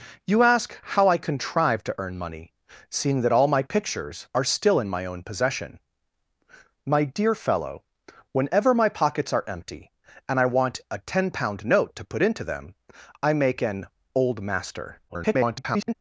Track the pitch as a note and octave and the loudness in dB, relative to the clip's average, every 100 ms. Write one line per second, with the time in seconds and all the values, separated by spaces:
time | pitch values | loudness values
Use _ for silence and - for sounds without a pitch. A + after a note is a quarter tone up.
0 | - - - G#3+ A#3+ A#3+ - - - - | -20 -14 0 4 6 4 0 -14 -2 4
1 | G3 F3 - C#3 - E3 D#3 A2 - - | 6 4 0 -4 -2 0 2 0 -2 -6
2 | F#2+ F2+ E2+ D#2+ D#2+ _ _ - _ - | -6 -6 -8 -10 -16 _ _ -20 _ -4
3 | C#3+ C3+ A#2 A#2 C#3+ C#3 C3+ G#3+ - - | 0 2 4 4 4 2 2 -2 -2 -8
4 | D2 - - B2+ C3+ - G#3 E3+ G#2 F2+ | -8 -12 -4 -2 -2 0 2 2 0 -4
5 | F#2 F2+ - G2 B2+ - C#2+ - _ _ | -4 -8 -10 -2 -2 -2 -10 -14 _ _
6 | _ _ _ _ _ - _ _ - D3 | _ _ _ _ _ -20 _ _ -2 0
7 | D3 - A3 G#3+ - F#2+ C#2+ C#2+ _ _ | 0 0 0 0 0 0 -2 -12 _ _
8 | - - _ C3+ C#3 F#3+ A#3+ A#3 G#3+ - | -20 -20 _ -2 2 2 4 2 2 2
9 | D3 D3+ - A#2+ - F2+ - E2 - _ | 0 0 -2 -2 -4 -10 -10 -16 -18 _
10 | _ - - C3 B2+ B2 B2+ - _ G#2 | _ -18 -4 0 2 2 0 -4 _ -12
11 | - F#3+ F#3 - A#2+ G2 G#2+ F#3+ C3+ - | -4 -2 -2 -2 -4 -4 0 2 2 -8
12 | - A#2 G3 A3+ D#2 C#2+ C#2+ - _ - | -10 -2 0 -2 -6 -8 -10 -20 _ -20
13 | - - D3+ D#3 C3+ B2 A#2 G2 F#2+ _ | -20 -2 0 2 2 0 -2 -4 -10 _
14 | _ C3 B2+ A2 G2+ F#2+ - - - - | _ 0 0 -2 -2 -4 -4 -10 -12 -16
15 | _ E2+ G#3 G#3+ A#2 A2+ - G#2+ - A#3 | _ -4 0 2 2 -2 -4 -2 -2 -6